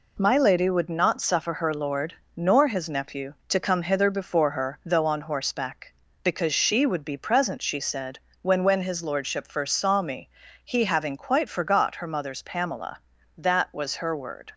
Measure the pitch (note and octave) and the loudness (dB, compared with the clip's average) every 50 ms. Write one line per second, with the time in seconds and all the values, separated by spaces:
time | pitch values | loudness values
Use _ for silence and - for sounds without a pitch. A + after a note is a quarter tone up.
0 | _ _ _ - F#3+ G3+ B3 D4 C#4+ G#3+ F#3 E3+ F3+ F#3 F#3 F3+ E3+ F3 E3 D#3+ | _ _ _ 2 4 4 6 6 6 6 6 6 4 2 2 2 0 0 0 2
1 | F3 G#3 - B3+ - - F#3+ D#3+ - E3+ D#3+ - E3 D#3+ D#3 D3 D3 C#3+ C#3+ C#3 | 2 2 2 0 -2 0 0 0 0 -4 -4 -2 -2 -2 0 -2 -2 -2 -2 -2
2 | D3 E3 - - _ _ _ E3+ E3+ F3+ G#3 C4 C#4+ B3+ G#3+ F#3 D#3+ D#3+ D3 C#3 | -4 -6 -8 -16 _ _ _ 0 2 6 6 6 6 4 2 -2 -4 -2 -4 -4
3 | C#3 - - C#3 C3+ C3+ D3 _ _ _ - F#3 - - F#3 F3+ E3+ E3+ F#3+ F#3+ | -4 -4 -6 -8 -8 -8 -10 _ _ _ -2 0 2 2 0 0 2 0 2 2
4 | G3+ G3+ F#3+ G3 F#3 - - E3+ D#3 C#3+ C#3+ C#3 C3 C3 C#3 _ _ D#3+ F3 E3 | 2 2 2 -2 -6 0 2 2 2 2 0 -2 -4 -4 -6 _ _ 0 2 2
5 | D#3 D#3 D3+ D3+ D3 D#3 D3+ C#3 - - - - C3+ C3 - _ - - _ _ | 2 2 0 -2 -2 -4 -4 -4 -4 -4 -4 -4 -6 -6 -8 _ -20 -20 _ _
6 | _ _ _ _ _ F3+ - - F3+ D#3 - - - - G#3 A#3+ C#4+ C4 G3 D#3 | _ _ _ _ _ -2 0 0 -2 0 0 0 0 2 2 2 2 2 0 -2
7 | C#3+ D#3 C#3 C#3 - - A3 C4+ C4+ G#3+ D#3 B2 - - - C#3 - - - C3+ | -4 -6 -8 -8 -2 2 2 2 2 2 -4 -6 -6 -6 -6 -4 -6 -6 -6 -6
8 | C3 C3 C3+ - _ _ _ _ - F3+ F#3 F#3 F#3 G3 G3 F#3+ F3+ F#3 F3+ E3+ | -8 -8 -12 -14 _ _ _ _ 0 2 2 4 4 2 2 2 0 -4 -6 -4
9 | E3+ D#3 D3 C#3+ C3 - - D3 - - - D3+ C#3+ - - - - G3 G3 G3+ | -4 -2 -4 -2 -4 -4 -6 -6 -8 -4 -6 -4 -2 -2 -4 -2 0 2 2 2
10 | F3+ D3+ C3 G#2+ - _ _ - - - - _ _ - - A#3+ A3 F#3 F3 D#3 | 0 -2 -8 -10 -12 _ _ -20 -20 -20 -20 _ _ -4 0 0 0 2 0 0
11 | D3 D3 C#3 - - - B3+ D4+ D#4+ - - F#3 E3 D#3+ G3 F#3+ B2+ - - - | -2 -4 -6 -8 -2 0 0 0 0 -2 -4 -6 0 2 2 2 2 0 -2 -8
12 | F3 D#3+ D#3+ D3 C#3 C#3 C3 - - - - F3 F3+ F3 C3+ A2+ F2+ F2+ - - | -8 -6 -6 -6 -6 -6 -10 -10 -14 -8 -4 -4 -4 -4 -4 -8 -8 -12 -12 -14
13 | _ _ _ _ _ _ _ - D3+ F#3 F3+ F#3 - - - - D3 C3+ - - | _ _ _ _ _ _ _ -2 0 2 2 2 0 -2 -4 -6 -6 -6 -6 -6
14 | F3 E3 D#3+ D3 C3 A#2 B1+ G#1 - - - | -4 -4 -4 -4 -6 -10 -12 -12 -16 -18 -18